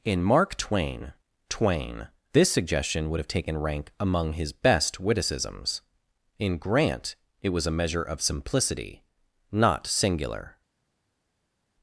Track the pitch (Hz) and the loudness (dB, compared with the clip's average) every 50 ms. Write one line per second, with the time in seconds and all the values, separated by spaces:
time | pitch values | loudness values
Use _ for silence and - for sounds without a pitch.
0 | _ 113 95 87 87 98 123 160 196 - - - - - 208 196 160 143 64 55 | _ 0 0 2 4 4 4 4 4 2 -2 -8 -4 0 0 0 0 0 -4 -8
1 | 57 - - _ _ _ _ _ _ _ - - 113 101 87 76 65 58 58 57 | -10 -14 -14 _ _ _ _ _ _ _ -2 0 2 2 2 0 -2 -6 -8 -10
2 | 55 - _ _ _ _ - 143 185 - - 131 87 80 82 71 69 - - 82 | -12 -14 _ _ _ _ 4 6 6 6 4 0 0 2 0 0 0 0 -2 -2
3 | 78 78 80 82 78 - - 90 78 - 80 76 76 76 76 73 73 - _ _ | -2 0 -2 -2 -4 -2 -4 -4 -2 -2 -2 -2 -2 -2 -2 -4 -6 -10 _ _
4 | 104 95 90 87 82 78 78 80 80 73 - _ - 131 110 82 - - - - | -2 0 0 0 0 -2 -2 -4 -4 -6 -6 _ 4 4 4 4 2 -2 -4 -4
5 | 92 101 113 104 82 - 76 65 - 50 50 50 50 - - - _ _ _ _ | -2 0 0 0 0 -2 -4 -4 -6 -8 -8 -8 -8 -8 -8 -8 _ _ _ _
6 | _ _ _ _ _ _ _ - 110 98 90 80 - 90 110 139 156 98 65 58 | _ _ _ _ _ _ _ -4 -2 -2 -2 -2 -2 0 2 2 2 2 0 -4
7 | - - - _ _ _ _ _ - 98 87 85 78 82 80 82 85 80 82 85 | -8 -10 -12 _ _ _ _ _ -2 0 0 0 0 0 0 0 0 0 0 -2
8 | - - 78 - - - 80 73 - - - 135 - - 80 - 55 50 50 - | -2 -4 -6 -4 -2 -2 -2 -4 -4 -2 0 0 0 0 -2 -4 -6 -10 -14 -20
9 | _ _ _ _ _ _ _ _ _ _ - 104 117 107 76 - - - - - | _ _ _ _ _ _ _ _ _ _ 2 4 4 4 2 0 -2 -4 0 2
10 | - 101 87 73 73 57 55 50 50 - - _ _ _ _ _ _ _ _ _ | 2 2 2 0 -2 -4 -6 -8 -10 -14 -18 _ _ _ _ _ _ _ _ _
11 | _ _ _ _ _ _ _ _ _ _ _ _ _ _ _ _ | _ _ _ _ _ _ _ _ _ _ _ _ _ _ _ _